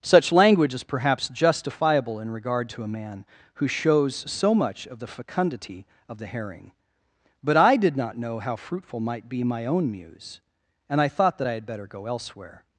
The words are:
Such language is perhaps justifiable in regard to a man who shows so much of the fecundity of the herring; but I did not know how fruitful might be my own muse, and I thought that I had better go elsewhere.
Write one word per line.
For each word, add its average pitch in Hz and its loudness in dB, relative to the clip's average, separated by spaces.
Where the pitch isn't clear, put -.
Such - 6
language 175 6
is 131 -8
perhaps 131 -2
justifiable 139 0
in 113 -8
regard 120 -4
to - -10
a 107 -6
man 107 -8
who 143 -2
shows 147 2
so - 0
much 123 -2
of 120 -16
the 113 -10
fecundity 123 -6
of 113 -10
the 107 -10
herring; 101 -10
but 147 2
I 208 8
did 190 2
not 117 -4
know 117 -6
how 117 -4
fruitful 170 -8
might 117 -6
be 123 -4
my 117 -2
own 151 0
muse, 87 -16
and 143 0
I 147 4
thought 185 0
that - -2
I 120 -2
had 110 -8
better 107 -10
go 98 -14
elsewhere. 101 -10